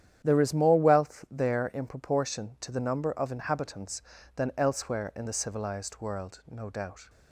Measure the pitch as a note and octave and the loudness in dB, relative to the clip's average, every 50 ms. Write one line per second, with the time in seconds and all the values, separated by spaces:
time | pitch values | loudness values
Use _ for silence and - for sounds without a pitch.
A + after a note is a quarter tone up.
0 | _ _ _ _ - D#3 D3 C#3+ D3 C3+ D3+ D3+ D3+ D#3+ E3 E3 D#3 D#3 D3+ D3+ | _ _ _ _ 2 4 6 6 4 4 2 4 6 6 6 8 8 8 8 8
1 | D3 - - - - _ - C#3 C3+ B2 A#2+ A#2+ B2 - - C#3 C3 - - B2+ | 6 2 -8 -20 -20 _ -4 -2 0 2 2 0 -2 -2 -4 -6 -8 -6 -10 -12
2 | - - C#3+ C#3 C#3 - - A#2+ G#2+ A2+ B2 _ - - B2 C3 B2+ B2 C3 C#3+ | -2 0 0 0 2 -2 -6 -8 -8 -10 -12 _ -14 -6 -6 -4 -2 -2 -2 -2
3 | D3+ D#3 - - C#3 C3+ B2+ B2 - - D3+ C#3+ C#3 - - G2 G2 - - - | -2 -4 -2 -2 -4 -4 -4 -8 -4 -4 -2 -4 -4 -10 -10 -12 -12 -10 -12 -14
4 | _ - - - - - _ - C3 B2+ - - C#3+ C#3 C3+ - - - A#2+ A2 | _ -18 -20 -20 -20 -16 _ -4 -4 -4 0 2 0 2 0 -2 -6 -6 -4 -4
5 | G#2 G2 _ - A#2 A2+ G#2+ - - A#2 G2+ A2 G#2 G2+ G2+ G2+ G2 - - - | -4 -6 _ -10 -8 -6 -6 -4 -6 -6 -6 -6 -6 -4 -6 -6 -8 -10 -12 -10
6 | A2+ G#2+ G2+ G2 F#2 F#2 - - _ - - A#2 A2+ G2+ - G#2+ G2 F#2 - - | -8 -6 -6 -6 -8 -10 -14 -20 _ -16 -14 -12 -12 -8 -6 -6 -8 -8 -10 -16
7 | - - _ _ _ _ | -20 -20 _ _ _ _